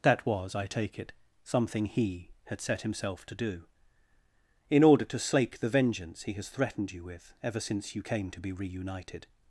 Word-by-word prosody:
That - - +6
was, 95 -3 -2
I 100 -1 -2
take 105 0 -4
it, - - -9 0.3
something 115 -3 0
he. 95 -6 -2
had - - -8
set - - -2
himself 100 -4 -5
to - - -12
do, 100 -8 -5 1.0
in 145 0 +8
order 150 -3 +10
to - - -5
slake 135 -6 +2
the 120 - -1
vengeance 110 -11 +1
he 110 - -5
has 100 -1 -8
threatened 105 -7 -2
you 90 -3 -12
with 85 0 -15
ever 115 -2 -3
since 105 -1 -4
you 105 - -5
came 100 -4 -3
to 85 - -13
be 95 +1 -5
reunited. 95 -1 -9
100 Hz, 190 wpm, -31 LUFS, 95-115 Hz, 1.0 s, order